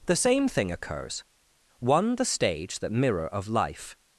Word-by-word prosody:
The 180 - +4
same 255 +7 +4
thing 100 - 0
occurs 85 - -7 0.6
one 160 - +3
the 260 0 0
stage - - 0
that - - -5
mirror 115 -10 +1
of 100 0 -6
life. 110 0 -2
135 Hz, 160 wpm, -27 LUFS, -, 0.6 s, The